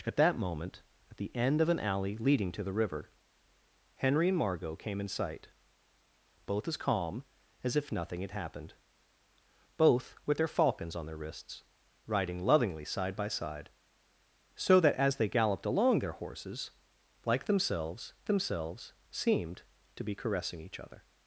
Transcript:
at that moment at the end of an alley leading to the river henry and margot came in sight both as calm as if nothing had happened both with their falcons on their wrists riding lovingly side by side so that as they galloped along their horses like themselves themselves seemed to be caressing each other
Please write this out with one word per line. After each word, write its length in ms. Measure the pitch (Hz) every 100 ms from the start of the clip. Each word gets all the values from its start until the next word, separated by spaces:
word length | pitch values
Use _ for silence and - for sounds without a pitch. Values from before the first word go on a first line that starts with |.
at 100 | -
that 220 | 120 160 -
moment 440 | 95 78 90 - _ _ _
at 80 | -
the 180 | 101
end 240 | 123 123 151
of 100 | 160
an 100 | 175
alley 360 | 104 98 98
leading 360 | 110 117 139 92
to 100 | 87
the 100 | 95
river 380 | 98 110 76 - _ _ _ _ _ _ _ _
henry 340 | _ 131 147 175
and 80 | 185
margot 380 | 107 87 82
came 260 | 80 110 101
in 80 | 101
sight 400 | - 87 78 - _ _ _ _ _ _ _ _ _
both 240 | - 101 165
as 80 | 151
calm 480 | - 107 85 98 - _ _ _
as 120 | 127
if 160 | 143 -
nothing 300 | 101 82 87
had 100 | 95
happened 440 | 104 82 82 80 - _ _ _ _ _ _ _ _ _
both 400 | - 156 127 - -
with 120 | - 143
their 100 | 160
falcons 480 | - 151 - 85
on 100 | 85
their 120 | 78 78
wrists 460 | 78 - - - _ _ _ _ -
riding 320 | 104 90 87
lovingly 460 | 95 147 110 80
side 300 | 76 - 95
by 120 | 104 104
side 440 | - 82 76 73 _ _ _ _ _ _ _ _
so 240 | - - 185
that 160 | 160
as 220 | - 135 -
they 100 | 107
galloped 380 | 117 110 98
along 340 | 104 143 254 185
their 220 | 95 -
horses 500 | 82 - 95 113 - _ _ _ _ _
like 180 | - 120
themselves 680 | - 202 - 87 80 101 - -
themselves 680 | - 202 - 90 80 95 - _ _
seemed 520 | - - 185 85 85 - _ _ -
to 80 |
be 100 | 104
caressing 460 | 101 117 95 - 82
each 180 | 82 -
other 280 | - - _ _